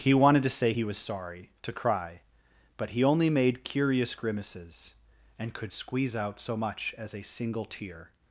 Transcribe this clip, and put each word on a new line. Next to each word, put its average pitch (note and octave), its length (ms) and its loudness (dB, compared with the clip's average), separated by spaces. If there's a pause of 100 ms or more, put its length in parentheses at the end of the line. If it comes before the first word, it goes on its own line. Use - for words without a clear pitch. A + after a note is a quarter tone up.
He C3+ 140 6
wanted C#3 260 8
to C3 80 0
say A#2 240 2
he A2+ 140 0
was G#2 120 -4
sorry, F#2 520 -8 (140)
to A2+ 100 -8
cry, F2 480 -2 (560)
but G#2+ 140 -4
he A#2+ 120 2
only D#3+ 260 6
made B2+ 360 2
curious C3+ 500 0
grimaces, G2+ 800 -8 (440)
and A#2 160 -8
could - 200 -8
squeeze B2+ 440 -2
out G#2 240 -4
so A#2 160 -4
much A2 440 -4
as A2 160 -10
a G2+ 80 -10
single A2+ 420 -4
tear. E2+ 460 -12 (200)